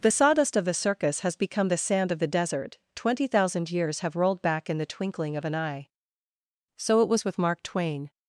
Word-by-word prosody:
The 220 - +6
sawdust 285 +4 +5
of 205 - +3
the 180 -1 0
circus 170 -6 0
has 180 -3 -1
become 195 0 0
the 175 - +2
sand 190 +1 +1
of 160 - -8
the 165 - +1
desert; 155 -4 -2 0.2
twenty 250 +4 0
thousand 185 -7 +1
years 165 -3 -1
have 170 -3 -4
rolled 185 +1 +1
back 160 -1 -1
in 160 - -1
the 155 - -3
twinkling 165 -4 -5
of 150 - -5
an 155 -1 -3
eye. 145 -3 -5 0.9
So 225 0 +4
it 225 - +3
was 230 -1 +2
with 190 -2 -3
Mark 175 -1 0
Twain. 150 -6 -4
175 Hz, 215 wpm, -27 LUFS, 160-200 Hz, 0.9 s, The